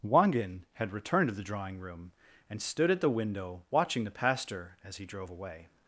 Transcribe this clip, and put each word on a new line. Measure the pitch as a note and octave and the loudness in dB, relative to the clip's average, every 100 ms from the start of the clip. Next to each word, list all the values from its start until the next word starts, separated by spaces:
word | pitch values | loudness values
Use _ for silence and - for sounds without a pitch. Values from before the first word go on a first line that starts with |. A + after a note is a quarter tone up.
Wangen | G#2 C#3+ G3+ C3 F#2+ F#2 - | 6 6 6 2 -2 -8 -14
had | - A2 | -6 -4
returned | G2+ - F3+ D3 | -4 0 2 4
to | |
the | G2+ | 0
drawing | F#2+ G#2 F#2+ F#2+ | -6 -6 -6 -8
room, | F#2 E2+ F2 _ _ - _ | -10 -12 -14 _ _ -20 _
and | G#2+ | -8
stood | - - E3+ | -6 2 4
at | F#3 | 4
the | D#3+ | 4
window | A2+ G#2+ G2 F#2 F2+ - | 2 0 -2 -6 -10 0
watching | D3 F3 B2 | 2 2 -2
the | G#2+ | -4
pastor | - B2 C3 - G2 F2 F2+ | 2 2 2 -4 -8 -10 -16
as | F#2+ F#2+ | -16 -12
he | |
drove | F#2+ G2 F2+ | -10 -8 -10
away. | F2 F#2+ D#2+ E2+ _ | -8 -10 -12 -18 _